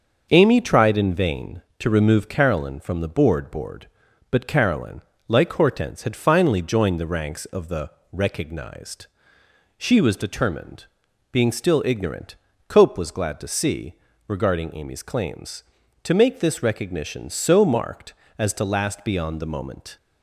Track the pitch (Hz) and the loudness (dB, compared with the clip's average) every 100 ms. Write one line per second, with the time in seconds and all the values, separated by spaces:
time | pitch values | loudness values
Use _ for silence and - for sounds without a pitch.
0 | _ _ _ 160 208 240 240 135 110 104 | _ _ _ 6 8 6 4 4 6 4
1 | 98 87 90 67 52 90 _ _ 120 107 | 0 0 -2 -2 -10 -14 _ _ 0 4
2 | 107 110 - - 139 90 69 67 - 85 | 6 4 2 0 2 2 -4 -10 -6 -6
3 | 82 107 139 76 67 78 53 50 - _ | -2 2 4 2 -4 -10 -10 -12 -20 _
4 | _ _ _ 127 - 156 104 71 55 78 | _ _ _ -4 0 0 0 -2 -8 -16
5 | _ _ - 117 170 - 147 - 73 - | _ _ 0 2 2 2 0 0 -8 -6
6 | 123 - - 165 175 95 82 110 104 85 | -10 -2 2 4 4 0 0 0 2 0
7 | 82 85 76 76 - 92 82 82 71 _ | -4 -4 -6 -10 -10 -12 -8 -8 -8 _
8 | _ 90 101 - 78 80 58 - - - | _ -4 -4 -4 -10 -10 -12 -16 -18 -18
9 | - _ _ _ _ _ _ _ - 214 | -20 _ _ _ _ _ _ _ 2 4
10 | 131 98 104 - 117 73 - - - _ | 4 0 -6 -2 -4 -4 -12 -20 -20 _
11 | _ _ _ 127 120 - 175 151 - 113 | _ _ _ 0 0 0 0 2 0 -2
12 | 87 52 - - _ _ _ 208 190 - | -4 -8 -14 -20 _ _ _ 6 6 2
13 | 82 - 82 73 69 - 156 71 60 _ | -8 -4 -6 -6 -8 -4 -4 -4 -10 _
14 | _ _ - 98 101 87 80 78 69 64 | _ _ -10 -2 0 0 -4 -10 -12 -14
15 | - 131 85 - - - _ _ _ _ | -8 -6 -6 -8 -16 -18 _ _ _ _
16 | - 175 247 247 165 - 117 - 98 87 | 0 4 4 2 -4 0 -4 -4 -6 -6
17 | 71 - 62 - - 185 196 117 - - | -8 -12 -12 -6 2 4 4 2 -4 -12
18 | - _ _ - 107 - 101 101 101 - | -20 _ _ -4 -4 -2 -2 -2 -2 -6
19 | - 92 80 80 80 73 65 - - - | -4 -2 -2 -6 -6 -8 -8 -14 -18 -20
20 | _ _ | _ _